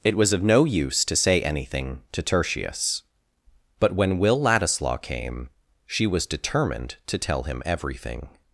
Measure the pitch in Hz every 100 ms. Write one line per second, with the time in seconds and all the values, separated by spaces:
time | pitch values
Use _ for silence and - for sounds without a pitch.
0 | - 104 104 101 104 113 156 95 69 -
1 | - - - 92 76 76 65 67 65 65
2 | _ - - 92 82 - 50 - - -
3 | _ _ _ _ _ _ _ _ 107 92
4 | 95 92 104 131 135 113 87 - 67 62
5 | - 62 60 60 64 _ _ _ - -
6 | 110 90 - - - 143 123 58 62 -
7 | - 98 - 69 69 62 71 87 69 64
8 | 55 58 60 _ _